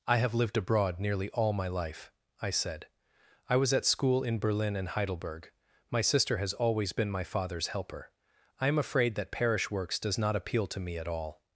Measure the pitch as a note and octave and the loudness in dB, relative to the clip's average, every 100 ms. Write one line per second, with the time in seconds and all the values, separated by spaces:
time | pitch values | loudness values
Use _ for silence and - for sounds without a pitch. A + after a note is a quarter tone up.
0 | - A#2+ A#2+ A#2 A#2 A#2 F#2+ A2 G2 F2 | 4 2 4 2 2 0 2 4 4 0
1 | G#2 G2+ G2+ - A2 G2+ F#2 F2+ E2 D#2+ | -2 0 -2 0 2 2 -2 -2 -4 -8
2 | - _ _ _ G#2+ - F#2+ D#2+ - _ | -18 _ _ _ -4 -2 -4 -8 -14 _
3 | _ _ _ _ - B2+ C3+ C3 - - | _ _ _ _ 0 2 4 2 2 2
4 | C3 B2+ B2+ A2+ A2 G#2 G#2+ G2 F#2 - | 2 2 2 0 2 2 0 -2 -2 -2
5 | G2 F2 E2+ D#2+ - _ _ _ _ A#2+ | 0 -2 -6 -8 -12 _ _ _ _ 0
6 | G#2+ C#3 - G#2 G2 - A#2 A2 G2+ - | 2 2 2 0 -2 0 0 2 -2 0
7 | G#2 F#2+ F2 G2+ F#2 E2+ - G2+ F2+ D2+ | -2 -2 -2 -2 -2 -4 -4 -4 -6 -10
8 | - _ _ _ _ _ C3 D3+ C3+ C#3 | -14 _ _ _ _ _ 0 2 2 2
9 | A#2+ G#2 F#2+ - A#2+ G#2+ - G2 F2+ - | 2 0 -4 0 2 2 0 -2 -2 -2
10 | G#2+ F#2+ G#2+ G#2+ - A#2 G2+ - F2+ E2+ | -2 0 2 0 0 -2 0 -4 -6 -4
11 | E2 E2 D#2 - _ | -4 -4 -6 -10 _